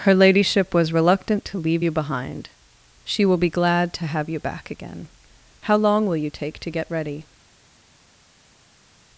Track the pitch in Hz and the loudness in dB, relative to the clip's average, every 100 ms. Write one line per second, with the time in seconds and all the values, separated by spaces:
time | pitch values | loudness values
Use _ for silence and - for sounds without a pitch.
0 | 202 190 190 190 196 202 185 175 160 165 | 4 6 6 6 2 0 2 0 2 2
1 | 165 190 - 208 - 165 160 165 170 160 | 4 2 0 -4 -4 -4 -2 0 0 -2
2 | 143 131 139 151 - _ _ _ _ _ | -4 -6 -6 -12 -14 _ _ _ _ _
3 | - - 196 180 175 175 175 175 175 - | -8 0 2 2 0 0 0 2 0 -4
4 | 160 156 151 160 - 165 - - - 170 | -4 -4 -4 -6 -6 -8 -12 -14 -12 -12
5 | 170 - _ - _ _ - 214 208 208 | -16 -20 _ -20 _ _ 0 2 4 2
6 | 214 160 151 - 147 - 170 160 160 165 | 0 -2 -4 -6 -10 -8 -8 -8 -6 -6
7 | 151 147 151 _ _ _ _ _ _ _ | -6 -10 -14 _ _ _ _ _ _ _
8 | _ _ _ _ _ _ _ _ _ _ | _ _ _ _ _ _ _ _ _ _
9 | _ | _